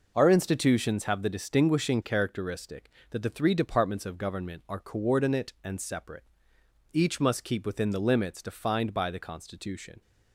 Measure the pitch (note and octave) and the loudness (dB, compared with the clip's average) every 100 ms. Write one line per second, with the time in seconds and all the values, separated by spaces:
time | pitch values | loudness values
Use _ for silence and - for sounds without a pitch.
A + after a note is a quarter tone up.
0 | _ A2+ D3+ F#3 - D#3+ C3+ A#2+ - G#2 | _ 4 6 6 4 2 4 4 2 -2
1 | - G2+ G2+ F#2+ - C#3 D#3 D3+ - A#2+ | -2 -2 -2 -4 0 4 4 4 2 -2
2 | - G#2+ G2 - F#2 F2 - C#2+ _ _ | 0 0 0 -2 -6 -6 -10 -16 _ _
3 | _ A#2 A2 - D#3 F3+ D#3 A#2+ G2+ G2 | _ -6 -6 0 2 2 2 2 0 -2
4 | G2 F2+ G2 F#2+ F2+ E2+ - G2 - A2 | -8 -6 -6 -4 -8 -10 -12 -12 -8 -4
5 | A2 C3+ C3+ C3+ A#2+ _ F#2+ F#2+ - F2+ | 0 2 2 0 -4 _ -8 -6 -6 -8
6 | - D#2+ _ _ _ _ _ _ _ D3+ | -10 -20 _ _ _ _ _ _ _ 0
7 | E3+ - C#3 A#2+ - A#2 G#2 - G#2+ G2 | 0 2 0 0 -4 -4 -4 -2 -2 0
8 | G#2+ B2 F#2 - - - A2+ A2 A2 G#2 | 2 2 0 -6 -14 -6 -2 -2 -2 -2
9 | F2+ F2+ - E2 - - G2+ F#2 - - | -4 -6 -10 -14 -14 -12 -10 -10 -12 -20
10 | _ _ _ | _ _ _